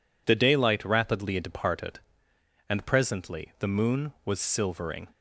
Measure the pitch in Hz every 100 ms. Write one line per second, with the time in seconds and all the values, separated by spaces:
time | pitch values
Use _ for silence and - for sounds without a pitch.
0 | _ _ - 110 123 143 120 104 95 110
1 | 113 104 101 95 85 - 98 85 - -
2 | _ _ _ _ _ _ _ 101 - 131
3 | 127 98 - 82 - _ 101 101 117 131
4 | 147 - - 101 - - 98 87 85 -
5 | 95 _